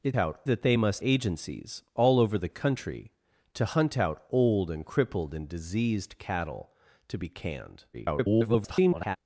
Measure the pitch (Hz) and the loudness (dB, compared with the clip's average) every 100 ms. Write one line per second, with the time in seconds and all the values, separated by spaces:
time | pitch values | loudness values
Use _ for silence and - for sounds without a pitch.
0 | 139 127 82 - 139 117 131 120 107 95 | 0 0 0 -2 -2 0 2 4 2 0
1 | 120 135 117 82 - 60 - - _ - | 0 0 0 -4 -8 -12 -12 -18 _ 2
2 | 123 127 113 104 85 - 147 131 90 60 | 4 6 4 2 -4 -2 -2 -2 -6 -10
3 | - _ _ _ _ - 110 165 156 135 | -14 _ _ _ _ -4 0 2 0 2
4 | 90 76 _ 127 120 104 85 78 78 - | 0 -2 _ 2 4 4 0 -6 -2 0
5 | 123 98 78 78 76 85 82 104 117 104 | 0 -2 -4 -6 -8 -10 -4 -2 0 -2
6 | - - - 90 80 60 - _ _ _ | -4 -14 -6 -4 -4 -8 -14 _ _ _
7 | _ 95 85 - 87 69 50 50 _ 60 | _ -8 -8 -6 -8 -8 -12 -20 _ -6
8 | 55 76 104 110 113 117 104 - 185 170 | -4 0 2 2 4 0 2 2 4 2
9 | 113 92 | -4 -6